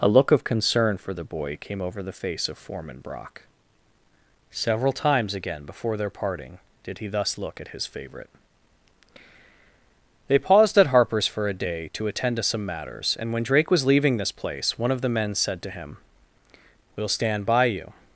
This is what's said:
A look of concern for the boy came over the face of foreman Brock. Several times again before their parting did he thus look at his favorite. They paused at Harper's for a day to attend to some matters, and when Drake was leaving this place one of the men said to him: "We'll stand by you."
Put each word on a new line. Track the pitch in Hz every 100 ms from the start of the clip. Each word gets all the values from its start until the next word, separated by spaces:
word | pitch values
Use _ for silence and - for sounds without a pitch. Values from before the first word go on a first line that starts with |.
A | 104
look | 117 135
of | 143
concern | - 117 - 120 113 98
for | -
the | 87
boy | 85 82 73 76
came | - 101
over | 90 95
the | 95
face | - 95 80 -
of | -
foreman | - 98 80 64
Brock. | - 65 53 - _ _ _ _ _ _ _ _ _ _ _
Several | - - 110 135
times | - 147 135 104
again | 98 90 76
before | 73 - 117
their | 107 104
parting | - 101 85 67 92 _ _
did | - 98
he | 104
thus | 104 98 -
look | 92 -
at | 90
his | 80
favorite. | - - 69 65 - _ _ _ _ _ _ _ _ - - - - _ _ _ _ _ _ _ -
They | 139
paused | - 196 220 -
at | 156
Harper's | 127 117 110 -
for | - 104
a |
day | 95 92 82 82
to | - 107
attend | - 127 113
to |
some | - 110
matters, | 101 82 69 57 - -
and | 117
when | 117
Drake | 117 139 160
was | 175
leaving | 131 139 143 117
this | 98
place | - 90 69 -
one | - 120
of | 131
the | 127
men | 113 107
said | 101 - 92
to | 98
him: | 92 73 - _ _ _ _ _ - _ _ _ -
"We'll | 107
stand | - 113 107
by | 101 120
you." | 127 95 78 - _